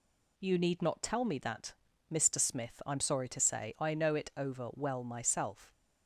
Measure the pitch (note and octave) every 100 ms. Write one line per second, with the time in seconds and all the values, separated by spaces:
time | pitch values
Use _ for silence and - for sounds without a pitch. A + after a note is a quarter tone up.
0 | _ _ _ _ F#3+ F3+ F3 F3 E3 -
1 | - A3+ B3 C3+ A#2+ A2 - - _ _
2 | _ D#3+ - - - C3 A#2 - - C#3
3 | - C#3 B2+ C#3 - A#2 A2 - D#3 D#3
4 | D#3 D3+ - - C#3 C3 A#2 B2+ C#3+ B2+
5 | A#2+ A#2+ A#2 - B2 - - _ _ _